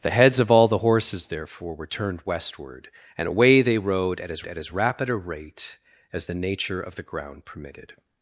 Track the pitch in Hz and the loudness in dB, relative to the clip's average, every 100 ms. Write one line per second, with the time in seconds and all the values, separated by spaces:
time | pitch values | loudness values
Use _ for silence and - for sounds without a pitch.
0 | - 101 135 131 110 113 113 107 113 113 | 0 6 6 6 6 6 6 4 2 2
1 | - 92 - 78 78 - 87 78 78 - | 0 -8 -8 -10 -10 -12 -12 -12 -10 -6
2 | 101 87 - 85 - - 69 64 - _ | -6 -6 -6 -6 -6 -10 -16 -16 -20 _
3 | - - 85 90 123 135 123 110 98 95 | -18 -6 -4 4 6 8 6 0 0 0
4 | 92 90 90 80 - 85 76 90 113 131 | 0 -2 -6 -10 -10 -12 -8 -2 -2 -2
5 | 127 113 87 78 78 - - - _ _ | -4 -4 -6 -12 -12 -14 -16 -18 _ _
6 | _ 87 - 90 92 98 - 92 87 - | _ -10 -6 -6 -4 -4 -6 -6 -8 -14
7 | - 80 73 71 - - 71 - - - | -10 -10 -10 -16 -18 -16 -14 -16 -20 -20
8 | _ _ | _ _